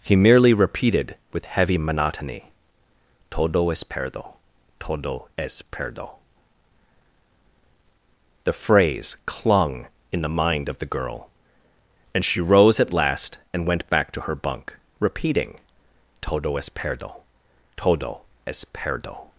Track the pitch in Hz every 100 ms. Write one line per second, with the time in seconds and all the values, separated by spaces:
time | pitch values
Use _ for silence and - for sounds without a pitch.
0 | - 98 101 123 123 107 95 - 120 87
1 | 69 - _ 85 - - 90 90 78 78
2 | 78 - 69 58 - _ _ _ _ _
3 | _ _ _ - 80 87 87 80 - -
4 | 67 - - - _ _ _ _ - 76
5 | 71 65 - - 69 - - - - -
6 | - - _ _ _ _ _ _ _ _
7 | _ _ _ _ _ _ _ _ _ _
8 | _ _ _ _ - - - 104 85 62
9 | - - - - 117 98 80 64 60 _
10 | _ 87 78 82 82 78 69 73 73 69
11 | 62 57 - _ _ _ _ _ _ _
12 | _ - - 95 85 98 107 110 127 85
13 | 73 67 - - _ 90 85 87 - 80
14 | 73 - - 76 71 62 - - _ _
15 | 104 - 160 107 55 - _ _ _ _
16 | _ _ - 78 73 71 - - 76 64
17 | 53 - _ _ _ _ _ - 95 80
18 | 62 50 _ _ - - - - 76 62
19 | - - -